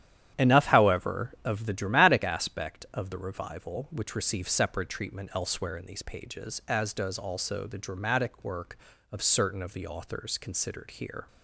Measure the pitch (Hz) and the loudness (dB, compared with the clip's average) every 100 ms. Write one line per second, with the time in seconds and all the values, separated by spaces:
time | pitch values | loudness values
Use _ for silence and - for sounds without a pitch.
0 | _ _ _ - 127 135 - 127 104 90 | _ _ _ 4 8 8 10 8 10 6
1 | - 92 120 - - 107 110 98 98 123 | 0 -4 -6 -6 -4 -4 -4 -4 2 6
2 | 180 127 92 82 - - 80 - - - | 8 6 2 -4 -6 -6 -8 -8 -10 -8
3 | 95 92 92 - - 82 - 92 151 156 | -6 -6 -8 -8 -8 -8 -8 -8 -8 -8
4 | 104 107 - 101 90 - 110 - 90 - | -4 -4 -2 -4 -2 0 0 0 -4 -6
5 | 101 101 98 95 90 - 90 87 92 95 | -6 -8 -6 -4 -4 -4 -4 -6 -10 -10
6 | - - 120 - 110 - - 113 107 - | -10 -10 -12 -10 -10 -10 -2 -2 -2 -2
7 | 95 101 101 90 - 98 101 101 - 92 | -4 -4 -6 -6 -4 -6 -6 -8 -8 -6
8 | 107 127 120 - 104 90 87 - - _ | 0 0 0 -6 -8 -6 -10 -16 -20 _
9 | _ 101 - - 98 98 90 - 87 82 | _ -4 0 2 0 -2 -8 -8 -8 -8
10 | - - 110 - - 95 - - - - | -8 -10 -6 -8 -6 -4 -4 -6 -14 -10
11 | - - - _ | -10 -10 -12 _